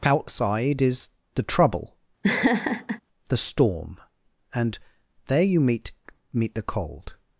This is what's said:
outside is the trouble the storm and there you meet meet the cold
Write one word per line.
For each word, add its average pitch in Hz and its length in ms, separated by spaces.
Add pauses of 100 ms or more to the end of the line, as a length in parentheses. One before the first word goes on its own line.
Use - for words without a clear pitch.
outside 135 760
is 127 280 (260)
the 120 80
trouble 92 540 (1300)
the 123 100
storm 87 640 (540)
and 117 260 (460)
there 143 160
you 185 180
meet 120 320 (400)
meet 113 220
the 110 80
cold 78 540 (240)